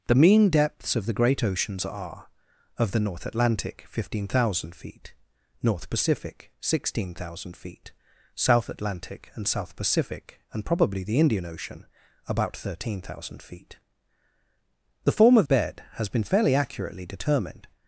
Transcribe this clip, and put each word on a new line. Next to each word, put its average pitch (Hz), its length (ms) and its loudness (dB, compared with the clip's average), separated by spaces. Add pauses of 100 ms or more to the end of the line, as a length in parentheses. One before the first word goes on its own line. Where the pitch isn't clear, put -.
The 123 80 4
mean 202 340 8
depths 151 460 0
of 101 100 -2
the 110 80 -2
great 120 300 2
oceans 95 420 -2
are: 95 440 -10 (480)
of 110 140 0
the 113 80 2
North 101 280 -2
Atlantic, - 600 -2
fifteen 104 400 -4
thousand 101 460 -2
feet; - 400 -16 (480)
North 107 280 0
Pacific, - 720 -4
sixteen 107 520 -4
thousand 87 440 -10
feet; - 340 -16 (420)
South - 360 2
Atlantic - 680 -8
and 107 100 -6
South - 300 -4
Pacific, - 680 -4 (120)
and - 120 -6
probably 123 380 0
the 107 160 0
Indian 117 260 2
Ocean, 82 400 -12 (420)
about 104 280 -2
thirteen 98 460 -6
thousand - 420 -12
feet. - 340 -18 (1300)
The - 80 4
form 240 260 8
of 175 100 4
bed 113 420 0 (100)
has 107 140 -4
been 110 160 0
fairly 196 300 2
accurately 92 500 -4
determined. 98 640 -4 (200)